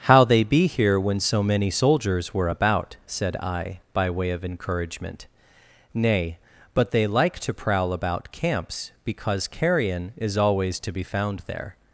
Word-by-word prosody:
"'How 130 Hz, 0 st, +11 dB
they 115 Hz, -2 st, +6 dB
be 145 Hz, -, +4 dB
here 105 Hz, -, +3 dB
when 100 Hz, +1 st, 0 dB
so 100 Hz, +2 st, +2 dB
many 100 Hz, -1 st, +2 dB
soldiers 100 Hz, -, +2 dB
were 95 Hz, -4 st, 0 dB
about?' 100 Hz, +3 st, +1 dB
said -, -, -3 dB
I, 90 Hz, 0 st, -6 dB
by 95 Hz, -1 st, +1 dB
way 90 Hz, +1 st, -2 dB
of 90 Hz, +1 st, -6 dB
encouragement. 90 Hz, -1 st, -6 dB, 0.7 s
"'Nay, 100 Hz, -8 st, +1 dB, 0.4 s
but -, -, +2 dB
they 110 Hz, -2 st, +3 dB
like 130 Hz, -, +2 dB
to -, -, -4 dB
prowl 95 Hz, -3 st, 0 dB
about 90 Hz, 0 st, -4 dB
camps, -, -, -4 dB
because 95 Hz, -3 st, -3 dB
carrion 105 Hz, -, -1 dB
is 105 Hz, -3 st, -3 dB
always 95 Hz, -3 st, +2 dB
to -, -, -7 dB
be 95 Hz, -, -5 dB
found 100 Hz, -1 st, -4 dB
there.' -, -, -9 dB
100 Hz, 160 wpm, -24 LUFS, 90-110 Hz, 0.7 s, How